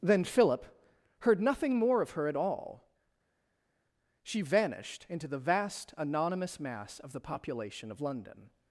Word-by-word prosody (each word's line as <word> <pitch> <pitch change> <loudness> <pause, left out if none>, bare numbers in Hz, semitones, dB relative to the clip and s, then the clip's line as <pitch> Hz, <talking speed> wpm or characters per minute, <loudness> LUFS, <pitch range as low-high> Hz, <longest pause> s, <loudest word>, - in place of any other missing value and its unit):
Then 195 0 +5
Philip 240 +6 +4 0.5
heard 225 -5 +5
nothing 270 +3 +2
more 240 +2 +5
of - - -2
her 150 -3 -2
at 150 - -2
all. 190 +7 -3 1.3
She 220 -3 -3
vanished 205 +3 0
into 170 -2 -7
the 145 -2 -5
vast 185 +9 0
anonymous 160 +4 -2
mass 120 -4 -9
of 145 -3 -16
the 135 - -7
population 110 -2 -8
of 140 - -13
London. 135 -8 -7
170 Hz, 145 wpm, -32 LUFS, 140-205 Hz, 1.3 s, Then